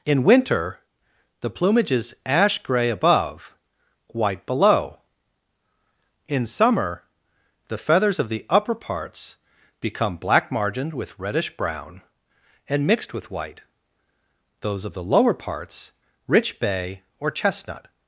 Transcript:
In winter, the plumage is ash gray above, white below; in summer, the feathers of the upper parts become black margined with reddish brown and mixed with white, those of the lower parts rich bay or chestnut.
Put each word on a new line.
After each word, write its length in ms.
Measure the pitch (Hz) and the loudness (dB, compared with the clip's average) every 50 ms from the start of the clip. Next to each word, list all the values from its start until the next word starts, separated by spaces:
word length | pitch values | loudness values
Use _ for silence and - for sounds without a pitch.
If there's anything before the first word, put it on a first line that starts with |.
| _ | _
In 200 | - 147 135 127 | 2 2 4 6
winter, 560 | 165 233 262 254 - 123 87 82 92 - - _ _ _ _ _ _ _ _ _ _ _ _ | 6 6 6 6 2 -2 -2 -2 -4 -8 -12 _ _ _ _ _ _ _ _ _ _ _ _
the 100 | - 117 | -8 -8
plumage 400 | - - 170 190 220 240 190 - | -4 0 0 2 2 2 2 2
is 240 | 131 120 110 - - _ _ | 0 -2 -2 -4 -12 _ _
ash 320 | 127 135 160 196 208 - - _ | 0 2 2 4 2 0 -4 _
gray 260 | - 127 123 120 120 | -2 0 0 0 0
above, 640 | 110 92 - 170 165 107 82 76 76 78 - - _ _ _ _ _ _ _ _ _ _ _ _ - | -2 2 2 4 4 4 0 -4 -8 -14 -20 -20 _ _ _ _ _ _ _ _ _ _ _ _ -4
white 340 | 117 110 101 98 92 _ | -2 0 0 -2 -4 _
below; 500 | - 127 135 185 214 180 104 76 - - _ _ _ _ _ _ _ _ _ _ _ _ _ _ _ _ _ _ _ _ _ _ _ _ _ _ | -6 0 2 4 4 4 2 0 -4 -12 _ _ _ _ _ _ _ _ _ _ _ _ _ _ _ _ _ _ _ _ _ _ _ _ _ _
in 200 | - 147 135 120 | -4 -2 -2 -2
summer, 560 | 113 - - 214 247 233 156 101 87 87 - _ _ _ _ _ _ _ _ _ _ _ _ _ | -2 2 4 4 4 4 2 0 -2 -4 -8 _ _ _ _ _ _ _ _ _ _ _ _ _
the 100 | _ 117 | _ -8
feathers 400 | 104 - - 156 185 214 208 185 | -6 2 2 2 4 4 0 0
of 100 | - 127 | -2 -2
the 160 | 107 110 110 - - | -2 -4 -6 -2 2
upper 240 | 165 208 - - 226 | 0 0 2 0 -8
parts 640 | 226 - - 98 82 78 - - - - - - _ _ _ _ _ _ _ _ _ | -6 -6 -6 -6 -6 -6 -8 -10 -12 -12 -12 -14 _ _ _ _ _ _ _ _ _
become 380 | - 110 - - 117 104 90 | -8 -8 -2 -2 -2 -2 -2
black 320 | 85 - 92 113 147 - - | -6 0 2 2 2 2 0
margined 460 | 135 117 104 101 101 127 139 165 160 | -4 -2 -2 -2 -4 -4 -8 -6 -6
with 240 | 135 95 - - - | -8 -10 -10 -10 -8
reddish 360 | 92 101 110 160 165 - _ | -8 -4 -4 -4 -4 -4 _
brown 460 | - 101 85 78 76 71 76 87 95 _ _ _ _ _ _ _ _ _ _ _ _ _ | -4 -4 -4 -4 -6 -12 -14 -18 -20 _ _ _ _ _ _ _ _ _ _ _ _ _
and 200 | - 139 143 143 | -4 -2 0 2
mixed 260 | 156 220 - - - - | 2 2 0 0 -8 -8
with 160 | 107 - - | -10 -8 -6
white, 320 | 98 85 78 78 76 - _ _ _ _ _ _ _ _ _ _ _ _ _ _ _ _ _ _ _ _ | -8 -8 -8 -8 -12 -20 _ _ _ _ _ _ _ _ _ _ _ _ _ _ _ _ _ _ _ _
those 240 | - 107 101 98 92 | -6 -6 -6 -4 -6
of 80 | 101 82 | -8 -8
the 100 | 95 87 | -8 -4
lower 320 | 92 127 196 262 240 - | 2 2 4 4 4 0
parts 560 | - - 101 82 76 87 - - - - - _ _ _ _ _ _ _ | -2 -6 -8 -8 -8 -10 -12 -14 -16 -16 -16 _ _ _ _ _ _ _
rich 320 | - 139 214 226 - - _ | 2 2 4 4 2 -4 _
bay 440 | 123 104 98 92 90 92 95 95 _ _ _ _ | -2 -2 -2 -2 -4 -6 -10 -12 _ _ _ _
or 100 | 147 151 | -6 -6
chestnut. 600 | - - - 202 - - - - 82 - - - _ _ _ | -6 0 0 0 0 0 -10 -10 -12 -14 -14 -20 _ _ _